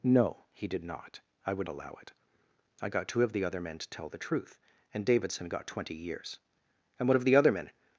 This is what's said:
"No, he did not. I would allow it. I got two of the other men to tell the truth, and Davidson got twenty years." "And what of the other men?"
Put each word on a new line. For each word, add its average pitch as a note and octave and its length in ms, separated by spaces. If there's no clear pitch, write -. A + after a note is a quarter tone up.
"No, B2+ 500
he - 140
did F2 160
not. - 380
I G2 80
would F#2+ 160
allow C#2+ 320
it. - 120
I G#2 80
got F#2+ 180
two A#2+ 160
of A2 100
the G2 120
other F2 160
men D#2+ 180
to - 100
tell D#2 200
the E2 80
truth, - 420
and G#2 120
Davidson F#2+ 440
got - 180
twenty - 280
years." E2 440
"And B2 80
what C3 100
of B2+ 80
the C3 100
other C#3 180
men?" E2+ 180